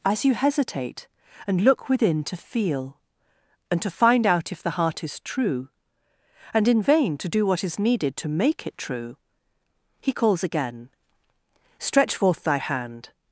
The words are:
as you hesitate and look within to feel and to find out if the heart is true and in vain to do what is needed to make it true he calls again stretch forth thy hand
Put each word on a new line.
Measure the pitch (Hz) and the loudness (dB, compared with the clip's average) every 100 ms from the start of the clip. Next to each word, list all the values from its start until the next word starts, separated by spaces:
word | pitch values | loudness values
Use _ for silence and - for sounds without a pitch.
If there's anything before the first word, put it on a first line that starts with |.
as | 196 214 | 0 2
you | 277 | 2
hesitate | 226 285 285 269 143 127 - - _ _ - | 2 0 0 -2 -4 -8 -10 -20 _ _ -12
and | - 185 | -2 4
look | 220 254 - | 4 2 0
within | 262 202 156 | 2 2 0
to | 147 170 | -4 -10
feel | - 233 202 139 131 - _ _ _ _ _ _ _ | -6 -2 0 -2 -6 -14 _ _ _ _ _ _ _
and | 170 | -4
to | 196 | -4
find | - 233 247 | 4 4 6
out | 220 175 - | 2 2 -2
if | 185 | -6
the | 175 | -6
heart | - 165 - | 0 -2 -2
is | - - | -10 -10
true | - - 233 127 131 _ _ _ _ _ _ _ - | -8 -4 -2 -2 -6 _ _ _ _ _ _ _ -2
and | 226 214 | 2 4
in | 233 | 4
vain | 202 311 226 147 | 4 2 2 -2
to | 175 | -2
do | 214 | 0
what | 202 180 | 2 0
is | 180 - | -2 0
needed | 214 240 139 - | 0 2 -2 -4
to | 151 | -4
make | 156 254 - 156 | 0 0 0 -8
it | - | -10
true | - 123 117 - _ _ _ _ _ _ _ _ | -8 -6 -8 -12 _ _ _ _ _ _ _ _
he | - | -6
calls | - 226 185 | 0 0 0
again | - 156 127 120 120 _ _ _ _ _ _ _ _ _ | -2 -2 -4 -8 -18 _ _ _ _ _ _ _ _ _
stretch | - 277 262 - | 0 0 0 2
forth | 190 165 | 0 2
thy | 165 143 | -2 -2
hand | - 135 123 117 - _ _ | -2 -6 -6 -14 -18 _ _